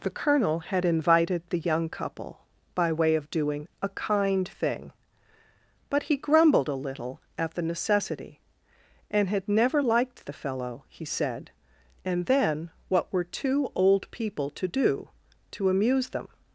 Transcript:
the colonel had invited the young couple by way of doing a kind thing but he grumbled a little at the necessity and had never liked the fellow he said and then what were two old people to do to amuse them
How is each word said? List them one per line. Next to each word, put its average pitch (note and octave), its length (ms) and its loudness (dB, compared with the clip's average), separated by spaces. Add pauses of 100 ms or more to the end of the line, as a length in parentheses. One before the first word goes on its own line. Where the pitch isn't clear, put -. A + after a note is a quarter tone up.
the - 80 -4
colonel F#3 520 2
had F#3 220 -2
invited E3+ 680 2
the E3+ 80 -2
young E3 280 0
couple - 540 -10 (320)
by E3+ 180 0
way D#3+ 220 2
of D3+ 160 -2
doing D3 380 -2 (160)
a G3+ 60 -4
kind G3 600 0
thing - 440 -6 (1000)
but C#4+ 120 0
he C#4+ 140 0
grumbled C#4+ 500 4
a C#3 140 -4
little C3+ 400 -8 (160)
at E3 160 -4
the F3 80 -2
necessity E3+ 800 -2 (680)
and G#3 180 2
had G3 180 -2
never A#3 360 2
liked B3 440 0
the - 140 -10
fellow B2+ 480 -6
he - 200 -12
said C3 440 -4 (540)
and F3+ 220 -2
then E3+ 440 0 (180)
what F#3 220 0
were F3+ 140 0
two C4+ 500 -2
old G3 360 2
people F3 400 -4
to - 180 -6
do F3 400 0 (440)
to F#3+ 180 0
amuse A#3+ 400 2
them - 180 -8 (260)